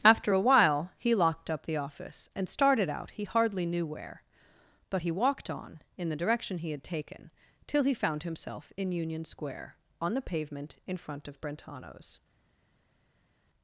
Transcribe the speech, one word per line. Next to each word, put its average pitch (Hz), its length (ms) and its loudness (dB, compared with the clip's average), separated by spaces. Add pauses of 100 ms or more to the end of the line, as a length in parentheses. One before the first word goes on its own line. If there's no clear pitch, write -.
After 220 300 6
a 190 100 4
while 185 560 6
he 233 180 2
locked 165 360 2
up 156 160 -4
the 156 120 -2
office - 580 -8
and 190 120 -2
started 247 420 4
out, 139 220 -6
he - 120 -8
hardly 208 420 2
knew 170 220 0
where. 87 360 -10 (680)
But 180 120 0
he 165 100 -2
walked 233 380 0
on, 143 320 -8 (160)
in 175 120 -2
the 156 80 0
direction 190 420 0
he 160 120 -4
had 147 120 -6
taken, - 480 -8 (340)
till 294 200 4
he 277 80 4
found 156 300 -2
himself 160 540 -8
in 190 140 -2
Union 165 340 -2
Square, 107 520 -8 (240)
on 220 120 0
the 254 80 0
pavement 151 640 -4
in 185 120 -4
front 147 320 -10
of 139 120 -16
Brentano's. 147 760 -10 (1400)